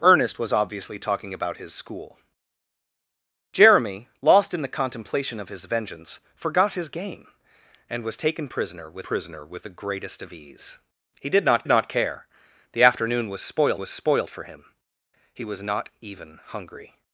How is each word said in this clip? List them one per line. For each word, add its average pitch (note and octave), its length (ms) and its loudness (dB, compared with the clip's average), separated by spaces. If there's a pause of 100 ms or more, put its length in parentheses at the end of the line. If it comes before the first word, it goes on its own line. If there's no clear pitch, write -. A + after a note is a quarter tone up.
Ernest D#3+ 360 4
was A2+ 120 -2
obviously G#2 460 0
talking G2 360 -2
about F2+ 240 -4
his F2 160 -12
school. F2 440 -10 (1400)
Jeremy, C3+ 540 6 (140)
lost F3 320 6
in D#3+ 100 -2
the C3 120 -8
contemplation C3 640 -4
of G2 100 -10
his F#2+ 160 -10
vengeance, F2+ 540 -6 (140)
forgot F3+ 400 0
his E3+ 160 -6
game, F#3 380 -10 (600)
and A#2+ 160 -6
was A2 140 -4
taken D#3 300 -2
prisoner F2 420 -6
with F2+ 180 -12
prisoner E2 440 -6
with E2+ 200 -12
the G2 200 -14
greatest G2 400 -6
of F2 100 -14
ease. D2 460 -14 (420)
He C#3+ 100 -8
did F#3 140 2
not B2 240 2
not A#2+ 220 4
care. F#2+ 380 -4 (460)
The A#2 100 4
afternoon A#2+ 460 4
was G2 120 -6
spoilt B2+ 400 0
was F#2+ 120 -6
spoilt C3+ 400 0
for - 140 -12
him. D#2 220 -16 (680)
He A#2+ 120 -8
was G2+ 180 -6
not G#2 260 -2 (140)
even E2+ 440 -14
hungry. - 480 -12 (180)